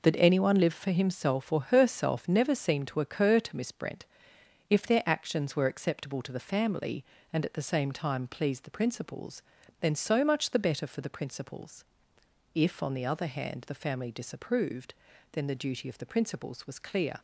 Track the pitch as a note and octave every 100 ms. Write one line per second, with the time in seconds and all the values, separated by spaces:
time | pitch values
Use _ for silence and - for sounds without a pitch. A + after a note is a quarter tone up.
0 | E3 D#3 F3 F#3 G3 G3 E3+ - G3 F3
1 | F#3+ - D3 C3+ - D#3 - B3+ B3+ -
2 | C3+ B2+ - G3 C4 C4 - C#3+ C#3 -
3 | C#3+ - G3+ A3+ A3 C#3 B2 - - -
4 | - _ - - _ _ _ G3+ - A#3
5 | - D#3 - D#3+ C#3+ - C3+ - - D3+
6 | C3+ C3+ A#2+ B2+ - G3 A3+ F3+ - A#2+
7 | - - _ D#3+ - - - D#3+ C#3 C3
8 | D3 C3 B2+ - D3 C3 - - A#3 -
9 | D#3+ - - - _ _ - _ E3 D3+
10 | - A3+ D4 D4+ - B3 F#3 D3 D3 -
11 | C3+ - C#3 - - - - - _ _
12 | _ _ _ _ _ E3 D#3+ - C#3+ C3+
13 | B2+ D#3 E3 C#3 B2+ A#2+ - C3 D3+ B2+
14 | B2 - A#2 - - B3 F3 B2 - -
15 | _ - _ - C#3+ C3 C#3 B2+ C3 -
16 | - A3+ A3+ - - B2 - - - G3+
17 | C#3+ -